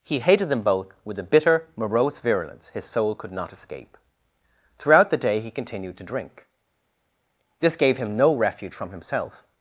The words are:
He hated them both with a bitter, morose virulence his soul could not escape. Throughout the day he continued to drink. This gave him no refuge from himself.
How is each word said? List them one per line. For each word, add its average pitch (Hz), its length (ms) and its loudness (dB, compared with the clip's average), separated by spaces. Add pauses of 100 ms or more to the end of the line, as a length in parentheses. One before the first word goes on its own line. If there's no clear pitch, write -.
He 143 160 -2
hated 180 300 4
them 127 120 0
both 95 320 0 (120)
with 104 140 -6
a 95 40 -8
bitter, 160 520 4
morose 117 440 -2
virulence 95 540 -2
his 104 120 -8
soul 107 300 -2
could - 160 -14
not 92 220 -8
escape. - 440 -16 (800)
Throughout 170 340 6
the 156 60 0
day 110 220 0
he 113 120 -10
continued 95 460 -10
to - 60 -16
drink. 92 420 -10 (1160)
This 165 160 0
gave 131 220 2
him 107 180 -4
no 143 180 4
refuge 107 400 -2
from 92 180 -12
himself. 95 520 -8 (160)